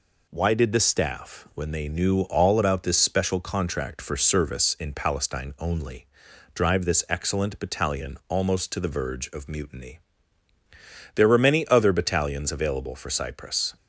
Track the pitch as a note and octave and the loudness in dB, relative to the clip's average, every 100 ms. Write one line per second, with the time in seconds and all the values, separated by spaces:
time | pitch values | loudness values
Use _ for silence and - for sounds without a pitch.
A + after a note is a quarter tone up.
0 | _ _ _ D2+ G2 A2 A#2 A2+ - - | _ _ _ 0 2 4 4 4 2 2
1 | D2+ B1+ - - - - D2+ D2+ D2 D#2 | 0 -4 -14 -20 -14 -8 -4 -4 -4 0
2 | F#2 F#2+ F2+ D2+ F2+ A2 G2+ F#2+ - E2+ | 2 2 2 4 6 6 4 2 0 0
3 | - F#2+ F#2 F#2 - G2 F2+ - B1+ - | 2 0 0 -4 -2 -4 -2 -4 -6 -10
4 | - C#2+ - F#2+ D2+ C#2 - - D2+ C2+ | -6 -2 2 2 0 0 -2 -2 -6 -4
5 | D#2 C#2 - C2 C2 C2+ E2 E2 C2 B1+ | -4 -2 -4 -6 -8 -6 -4 -2 -4 -12
6 | _ _ - - - - F2 F#2+ F2 E2+ | _ _ -20 -20 -16 -2 2 2 2 -2
7 | - F2+ - G2+ G2+ - G2 - D#2+ C#2+ | -2 -4 -2 -2 -2 -4 -10 -4 -2 -2
8 | C2+ C2 _ F2+ F#2+ F#2 - - F2 C2+ | -8 -10 _ -2 0 0 -2 -4 -4 -4
9 | B1+ C2 - D2+ C#2 D2+ D2 C2 B1+ C#2 | -4 -6 -8 -10 -8 -10 -10 -12 -14 -18
10 | _ _ _ _ _ _ _ - - - | _ _ _ _ _ _ _ -20 -20 -20
11 | - - G#2+ A#2 C3+ D#3 D#3 B2 G#2 F2+ | -8 4 6 8 6 4 4 6 6 2
12 | - E2 D2 C#2+ D2 D2 D2+ C2+ C2 - | 0 -2 -2 -4 -4 -2 -2 -2 -6 -10
13 | C2+ - C2 - - - - - | -8 -6 -6 -10 -8 -4 -6 -8